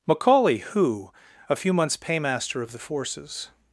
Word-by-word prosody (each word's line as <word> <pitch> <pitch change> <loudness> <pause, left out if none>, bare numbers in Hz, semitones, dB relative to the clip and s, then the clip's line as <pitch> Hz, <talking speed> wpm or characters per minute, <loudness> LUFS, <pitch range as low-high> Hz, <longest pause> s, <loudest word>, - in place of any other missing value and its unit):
Macaulay 250 +11 +5
who 110 - -1 0.4
a - - +1
few 190 -1 0
months 160 -5 +2
Paymaster 135 -6 -2
of 115 - -10
the 120 - -13
Forces. 130 - -7
150 Hz, 145 wpm, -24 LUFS, 120-180 Hz, 0.4 s, Macaulay